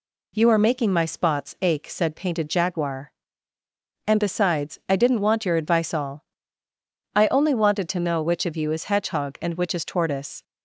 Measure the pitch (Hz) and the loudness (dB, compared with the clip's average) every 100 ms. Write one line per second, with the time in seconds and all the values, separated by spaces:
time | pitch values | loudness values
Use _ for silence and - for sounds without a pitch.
0 | _ _ _ - 233 214 214 254 214 180 | _ _ _ 2 4 6 4 2 0 0
1 | 160 - 170 147 - - 185 151 - - | -2 -2 -2 -2 -6 -2 0 0 -4 -4
2 | 160 - 185 170 151 180 175 170 143 135 | -4 -2 -4 -4 -2 0 0 -2 -4 -4
3 | 143 _ _ _ _ _ _ _ _ _ | -10 _ _ _ _ _ _ _ _ _
4 | - 214 202 - 190 156 147 - - 190 | 0 2 2 0 0 2 -4 -10 -2 2
5 | 240 233 202 220 190 165 156 170 165 160 | 2 2 2 0 0 0 2 0 0 -4
6 | 143 143 _ _ _ _ _ _ _ _ | -4 -8 _ _ _ _ _ _ _ _
7 | _ 208 220 269 302 240 208 202 185 185 | _ 2 2 4 2 4 2 2 -2 -2
8 | 170 165 156 175 175 156 151 160 - 202 | 0 0 0 0 -2 -2 -2 -4 -2 -2
9 | - 160 143 - 170 170 180 175 - 185 | 0 -4 -4 -4 -6 -2 -2 -4 -4 -2
10 | 160 139 143 - _ _ | 0 -2 -6 -16 _ _